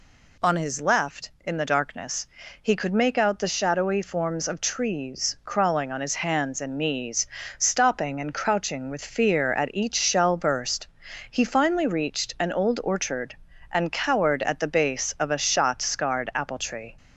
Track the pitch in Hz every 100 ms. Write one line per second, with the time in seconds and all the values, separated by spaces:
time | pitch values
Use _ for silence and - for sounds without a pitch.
0 | - - - - 180 175 156 143 151 233
1 | 143 - - - - 165 151 143 143 -
2 | 123 - - - - - - 202 185 208
3 | 247 247 208 202 190 - 185 175 190 196
4 | 185 175 165 165 156 170 - - 240 160
5 | 131 139 - - - 202 185 156 135 131
6 | 139 - 170 156 135 131 135 135 156 131
7 | 123 113 - - - - - - 247 233
8 | 147 139 147 - - 208 - 139 131 143
9 | - - 226 165 135 - 147 196 226 -
10 | - 190 175 175 151 131 123 - - _
11 | - - - - 240 262 311 349 294 165
12 | 151 - - - 175 170 202 240 - 190
13 | - 127 123 - - - - 175 170 -
14 | - 254 160 143 - 151 160 165 147 131
15 | - - 147 147 - - 135 127 - -
16 | 139 127 123 139 143 127 - 117 113 -
17 | -